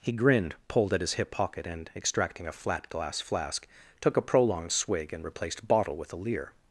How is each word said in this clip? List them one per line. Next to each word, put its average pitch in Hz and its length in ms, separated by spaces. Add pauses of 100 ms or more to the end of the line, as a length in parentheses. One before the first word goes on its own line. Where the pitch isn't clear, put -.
He - 100
grinned, 117 440 (120)
pulled 101 260
at 90 80
his 87 120
hip - 180
pocket - 380
and, 82 280
extracting - 520
a 80 60
flat 87 380
glass 80 280
flask, - 480 (320)
took - 160
a 123 60
prolonged 95 500
swig 82 400
and 82 140
replaced 82 420
bottle 107 300
with 78 160
a 90 40
leer. 92 360 (180)